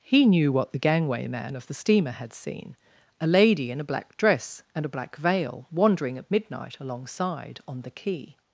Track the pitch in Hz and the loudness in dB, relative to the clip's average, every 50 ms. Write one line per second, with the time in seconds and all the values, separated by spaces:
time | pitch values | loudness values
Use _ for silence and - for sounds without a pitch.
0 | _ - 254 277 277 226 185 170 151 143 131 131 127 - - 131 - 156 156 165 | _ 4 4 6 8 8 6 6 4 4 2 2 0 -2 -6 0 0 2 2 2
1 | 165 143 123 117 127 123 123 120 123 123 135 127 - - 143 - - - 214 208 | 0 -2 -2 -4 -6 -6 -8 -8 -8 -8 -10 -12 -10 -12 -14 -4 2 4 4 4
2 | 165 127 120 - 123 113 - - - - - - - - - _ _ _ _ _ | 4 0 -6 -10 -14 -14 -14 -14 -12 -12 -12 -12 -14 -16 -20 _ _ _ _ _
3 | _ _ _ _ 160 160 175 190 208 226 208 151 127 120 120 143 147 143 - - | _ _ _ _ 0 4 6 6 6 6 4 2 -2 -6 -6 -8 -6 -6 -6 -6
4 | - _ _ - 214 220 175 123 - - - - _ _ _ 160 147 147 - 131 | -6 _ _ 2 2 4 4 2 -2 -12 -16 -18 _ _ _ -6 -6 -4 -6 -8
5 | 127 - - - 151 175 190 190 160 120 - 117 127 _ 160 165 202 220 196 - | -10 -10 -12 -2 0 0 0 2 -2 -4 -8 -12 -16 _ 0 2 4 4 4 2
6 | 180 123 127 131 135 _ - 214 208 _ - - - 127 - - 139 131 123 123 | 0 -6 -6 -8 -6 _ -2 -2 -2 _ -12 -12 -12 -14 -14 -12 -10 -10 -10 -10
7 | 131 - - - 185 185 165 131 117 120 123 - _ - 135 127 123 127 _ - | -12 -14 -6 -4 -4 -4 -4 -8 -10 -14 -16 -16 _ -12 -12 -10 -12 -12 _ -8
8 | - 202 185 147 120 - - _ _ _ | -8 -6 -6 -6 -10 -16 -20 _ _ _